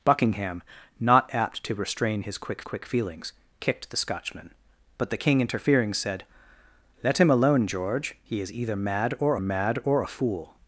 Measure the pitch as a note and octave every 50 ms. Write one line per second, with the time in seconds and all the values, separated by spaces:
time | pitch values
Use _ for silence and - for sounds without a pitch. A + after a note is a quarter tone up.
0 | _ C#3 C#3 - B2+ A2+ F#2+ F#2+ G2+ F#2 F2 F2 - - - - - _ _ _
1 | A#2 A#2+ B2 C3 - - - A#2+ A2+ - - - - - G#2 G2 G2 - - -
2 | B2 A2 G#2+ G#2 F#2+ G#2 G2 - - - G#2 - - - - G2+ - - - A#2+
3 | A2 F2+ D#2+ E2 - - - _ _ _ _ _ - - - - - _ - -
4 | - - F#2+ - - - - D#2 - E2+ - _ _ _ _ _ _ _ _ -
5 | B2+ - A#2 - - D#3 C#3 C3 B2 - - G#2+ - C#3+ C#3+ C3 A2+ G#2 G2+ -
6 | - G#2 F#2+ F#2 - _ - - - - - - _ - _ _ _ _ _ _
7 | - B2 C#3 - F3+ D#3+ C3+ A#2+ B2+ C#3+ D3 B2+ A2 F#2+ - F#2 F2+ G2 A2+ C#3+
8 | D3 - - _ _ _ A#2+ G#2 F#2+ F2+ - A#2 A#2+ A2+ G#2 G2 G2+ G2+ G2 G2+
9 | A2 B2 C#3 - C#3+ D3 C#3 G2 F#2+ F#2+ G2 F#2+ G2 G#2+ A#2 - - C#3+ C#3 C3+
10 | G2 - - - C3+ A#2 G2+ E2+ D#2+ - _ _ -